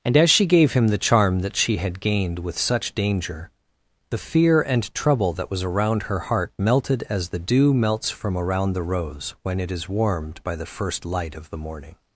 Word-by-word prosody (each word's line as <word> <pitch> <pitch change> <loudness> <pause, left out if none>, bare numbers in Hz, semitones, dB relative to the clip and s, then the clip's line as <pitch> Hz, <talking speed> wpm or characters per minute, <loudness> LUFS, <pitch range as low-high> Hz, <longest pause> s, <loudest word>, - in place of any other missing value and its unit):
And 125 +4 +3
as 165 +2 +7
she 205 +6 +7
gave 165 -5 +5
him 120 -3 +4
the 105 -1 +2
charm 100 -3 +3
that 100 +1 -5
she 110 -2 +2
had 90 0 -5
gained 95 -4 -1
with 85 -1 -7
such 120 -1 0
danger, 95 -5 -3 0.6
the - - -3
fear 165 -1 +3
and 120 -6 -2
trouble 120 -12 +2
that 90 +3 -7
was 95 -1 -3
around 105 +4 0
her 100 -4 -3
heart 85 - -2
melted 125 +4 +1
as 95 -4 -3
the 90 - -5
dew 130 +11 +3
melts 110 -3 +1
from 100 -4 -5
around 95 +2 -1
the 90 -1 -3
rose 85 -5 -5
when 95 0 -3
it 90 0 -5
is 90 -2 -6
warmed 95 -7 -3
by 90 -2 -4
the 80 0 -8
first 85 - -5
light 85 -3 -5
of 80 0 -15
the - - -9
morning. 80 -1 -11
95 Hz, 210 wpm, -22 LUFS, 90-115 Hz, 0.6 s, as